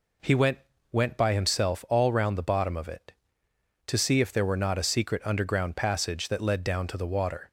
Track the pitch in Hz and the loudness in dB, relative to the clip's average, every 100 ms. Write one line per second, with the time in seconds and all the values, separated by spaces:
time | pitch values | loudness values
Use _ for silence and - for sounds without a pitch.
0 | _ _ - 135 135 131 _ _ _ 113 | _ _ 2 4 4 2 _ _ _ 0
1 | 120 - 110 101 95 - 95 90 - 120 | 0 2 2 4 0 2 0 0 0 2
2 | 123 113 104 95 85 98 92 85 82 - | 4 2 2 0 0 0 0 -4 -6 -12
3 | - _ _ _ _ _ _ _ - 113 | -16 _ _ _ _ _ _ _ -4 -2
4 | - 135 120 110 98 95 98 92 90 - | 2 2 2 0 0 0 0 0 0 -2
5 | 110 107 - 101 95 101 90 - 107 101 | -2 -4 -2 -2 0 -2 -2 -2 -2 -2
6 | - 82 - 104 107 101 90 90 90 92 | -4 -6 -4 -2 0 0 -2 -2 -4 -6
7 | 90 98 92 85 - | -4 -2 -2 -4 -12